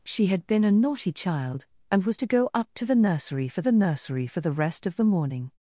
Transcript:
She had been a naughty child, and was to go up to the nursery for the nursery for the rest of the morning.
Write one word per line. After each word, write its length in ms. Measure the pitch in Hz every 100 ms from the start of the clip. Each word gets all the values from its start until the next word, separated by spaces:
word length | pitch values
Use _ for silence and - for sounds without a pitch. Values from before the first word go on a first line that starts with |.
She 240 | - - 196
had 200 | 190 -
been 160 | 214
a 80 | 208
naughty 400 | 202 269 277 185
child, 540 | - 185 151 127 135 - _ _
and 120 | 196
was 120 | 190 226
to 80 |
go 240 | 240 247 247
up 160 | 233 220
to 100 | -
the 100 | 240
nursery 520 | 247 208 160 - 135 131
for 140 | -
the 100 | 175
nursery 540 | 226 190 147 - 131 123
for 140 | -
the 120 | 160
rest 340 | 143 156 - 190
of 100 | 170
the 80 |
morning. 460 | 220 185 143 127 127 _ _